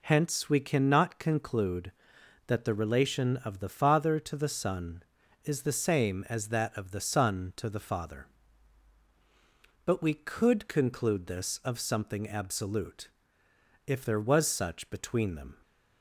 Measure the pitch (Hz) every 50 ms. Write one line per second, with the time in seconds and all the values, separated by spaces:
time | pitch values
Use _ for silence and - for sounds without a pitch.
0 | - - 156 151 - - - - - - 151 143 139 - - 139 135 139 143 147
1 | 180 - - _ - 160 156 147 - - - 113 104 92 90 90 90 95 _ _
2 | _ _ _ - - - _ _ _ - 120 113 - 117 107 101 110 107 117 123
3 | 139 135 - - 127 123 123 - - 110 98 95 101 92 - - 143 143 151 156
4 | 151 160 156 156 151 - - 143 151 143 - - - 101 95 90 87 85 85 87
5 | _ _ _ _ _ _ _ _ _ 151 147 135 - 151 135 - - - 170 143
6 | 117 104 92 95 98 - 117 113 101 107 117 113 110 - - 107 95 92 98 98
7 | - - - 156 131 110 98 92 90 92 - - - 113 98 110 - - 107 87
8 | 85 76 71 69 - _ _ _ _ _ _ _ _ _ _ _ _ _ _ _
9 | _ _ _ _ _ _ _ _ _ _ _ _ - _ _ _ _ - - -
10 | 160 156 151 - _ - - - 226 240 247 208 - - - 156 131 123 - -
11 | 123 113 104 98 87 90 90 90 92 - - - - 135 120 - - - 123 110
12 | 107 - 107 101 107 - 104 104 98 95 - - 110 98 104 110 90 - - -
13 | - - _ _ _ _ _ _ _ _ _ _ _ _ _ _ _ - 135 131
14 | - 120 110 107 107 117 143 160 151 - - - 95 85 82 - - _ - 98
15 | - - - 117 110 98 85 76 67 65 71 _ _ _ _ _ _ _ _ _